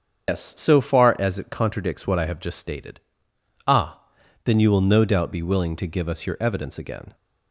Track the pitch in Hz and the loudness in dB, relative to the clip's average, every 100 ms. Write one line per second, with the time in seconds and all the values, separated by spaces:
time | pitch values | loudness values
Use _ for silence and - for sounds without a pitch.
0 | _ _ - 85 - - - 147 123 131 | _ _ -8 -6 -8 -6 4 4 4 4
1 | 123 - 98 92 - - 110 - 90 71 | 4 4 -2 -2 -10 -2 -2 0 -6 -6
2 | - 90 82 80 87 - - 71 58 - | -2 -2 -2 -4 -8 -8 -8 -10 -12 -20
3 | _ _ _ _ _ _ - 131 73 - | _ _ _ _ _ _ 2 2 2 -10
4 | _ _ _ _ - 110 107 98 95 107 | _ _ _ _ 0 4 4 4 4 4
5 | 107 95 82 85 85 95 85 80 90 90 | 4 2 0 -6 -2 -2 -2 -4 -6 -4
6 | 82 82 - - 117 98 73 - 73 52 | -4 -4 -6 -4 -4 -4 -8 -10 -12 -12
7 | 50 _ _ _ _ | -14 _ _ _ _